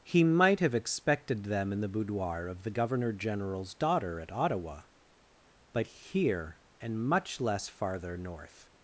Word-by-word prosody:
He 175 -2 +6
might 185 +4 +7
have 165 -8 +3
expected 125 +1 +1
them 100 -1 -1
in 100 +1 -2
the 105 - -2
boudoir 95 -5 -3
of 90 +1 -10
the 110 - -4
Governor 115 +1 0
General's 95 -2 -4
daughter 155 - +1
at 80 - -12
Ottawa, 80 -6 -2 0.9
but - - 0
here 90 - -2 0.2
and 115 -1 -5
much 160 +7 +1
less 105 -5 -1
farther 90 -2 -5
north. 85 -5 -12
105 Hz, 150 wpm, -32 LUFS, 95-130 Hz, 0.9 s, might